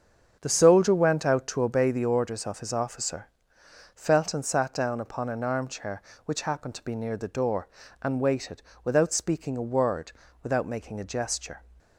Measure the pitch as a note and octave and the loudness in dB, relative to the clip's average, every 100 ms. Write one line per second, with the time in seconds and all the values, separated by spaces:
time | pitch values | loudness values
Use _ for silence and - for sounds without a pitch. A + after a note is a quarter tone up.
0 | _ _ _ _ - - E3 F#3 F#3+ F#3 | _ _ _ _ -4 8 10 10 6 4
1 | E3 D#3+ D3+ C3 - - B2 C3 C3 B2 | 4 4 2 2 0 -2 0 2 2 2
2 | A#2+ A#2+ A#2 A2+ G#2+ G2+ A2 A#2 A#2+ - | 0 0 0 -6 -8 -8 -6 -4 -4 -6
3 | - E2 - _ _ _ - - - _ | -8 -8 -16 _ _ _ -20 -20 -20 _
4 | - D#3 D#3+ D3+ C3+ D3 C3 - B2 A#2+ | 2 2 2 -6 -2 -2 0 -2 -2 -2
5 | A2 - B2 A2+ B2 C3 C3 - G#2 G2 | -6 -6 -6 -4 -4 -4 -6 -8 -10 -10
6 | - - - D3+ - D3 C#3 - - A2+ | -14 -14 -8 -6 -4 -6 -8 -10 -8 -6
7 | A2+ G#2+ G#2+ C3 B2+ G2+ - - - - | -6 -6 -6 -2 0 0 -4 -20 -20 -8
8 | C#3 C3 C3+ C3 - - - - - C#3 | -4 0 0 0 -6 -16 -18 -8 0 2
9 | E3 - - D#3+ - B2 A#2+ C3 B2 F2 | 2 -2 -4 -4 -4 -6 -2 2 2 0
10 | D#2 - - _ A#2+ B2+ F2 A#2 - G#2+ | -8 -20 -20 _ -2 -2 -2 -8 -8 -10
11 | G2 B2 A#2 - - - - - _ | -6 -6 -6 -8 -10 -16 -18 -20 _